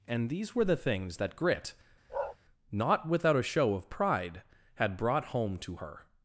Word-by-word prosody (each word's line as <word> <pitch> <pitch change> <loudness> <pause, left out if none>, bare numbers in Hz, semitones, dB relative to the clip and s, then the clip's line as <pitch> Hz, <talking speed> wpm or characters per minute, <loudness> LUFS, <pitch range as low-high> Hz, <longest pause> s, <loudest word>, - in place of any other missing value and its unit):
And 115 0 -1
these 205 - -5
were 230 -2 +4
the 175 -5 +4
things 95 -3 -2
that - - -3
Grit, - - 0 1.0
not 110 +9 +2
without 165 -3 +5
a 130 - +4
show 105 - +3
of 95 0 -7
pride, 95 - 0 0.3
had 105 -4 +1
brought 120 +10 +1
home 110 -7 -1
to 90 -1 -9
her! - - -13
115 Hz, 175 wpm, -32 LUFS, -, 1.0 s, without